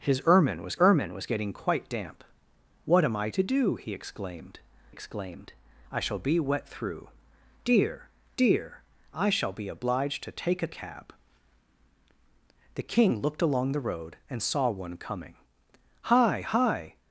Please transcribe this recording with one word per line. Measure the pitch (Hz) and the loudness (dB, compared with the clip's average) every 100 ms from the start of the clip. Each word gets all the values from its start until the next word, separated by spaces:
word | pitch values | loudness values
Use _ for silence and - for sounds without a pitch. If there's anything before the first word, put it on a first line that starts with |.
His | - 131 | 2 2
ermine | 160 190 139 82 | 6 6 6 0
was | 90 - | -6 4
ermine | 190 175 90 | 6 6 2
was | 92 | -6
getting | - 107 104 | -4 -2 -2
quite | - - 160 - | -4 -2 -2 -4
damp. | 117 87 - - _ _ _ _ _ | -8 -8 -12 -20 _ _ _ _ _
"What | - 175 | 2 4
am | 143 | 4
I | 107 107 | 2 0
to | 143 | 0
do?" | 190 269 233 123 | 0 2 2 0
he | - | -4
exclaimed | 98 - - 95 90 98 - - - - | -8 -10 -8 -8 -8 -12 -18 -20 -20 -20
exclaimed. | - - 107 95 82 - - _ - - | -18 -10 -8 -8 -10 -16 -20 _ -20 -8
"I | 127 | -6
shall | - 98 | -4 -2
be | 135 170 | 0 0
wet | 139 139 - | 2 -2 -4
through. | - 107 80 - - _ _ _ _ | -6 -6 -6 -12 -20 _ _ _ _
Dear! | - 240 110 76 - _ _ - | 4 4 4 -2 -16 _ _ 0
dear! | 247 127 80 - _ _ - | 4 4 0 -16 _ _ -16
I | 147 202 | -2 0
shall | - 107 | 0 -4
be | 98 98 | -4 -8
obliged | 82 123 127 143 - | -4 -2 0 -2 -6
to | - | -10
take | - - 180 | -4 -2 0
a | 160 | -2
cab." | - - 156 - - _ _ _ _ _ _ _ _ _ _ _ _ _ _ _ - | -6 -12 -14 -18 -20 _ _ _ _ _ _ _ _ _ _ _ _ _ _ _ -8
The | |
king | - - 214 110 | 0 4 4 4
looked | 131 - | -2 0
along | 160 131 131 | 0 2 0
the | 143 | -2
road, | 120 85 82 - _ | -4 -6 -8 -14 _
and | 117 | -6
saw | - 147 127 | -2 0 0
one | 95 90 87 | -2 -8 -10
coming. | - 101 76 - _ _ _ _ _ _ | -8 -8 -8 -18 _ _ _ _ _ _
"Hi! | - 247 233 113 | 0 4 4 0
hi!" | 90 233 247 117 80 _ _ | -2 0 2 0 -6 _ _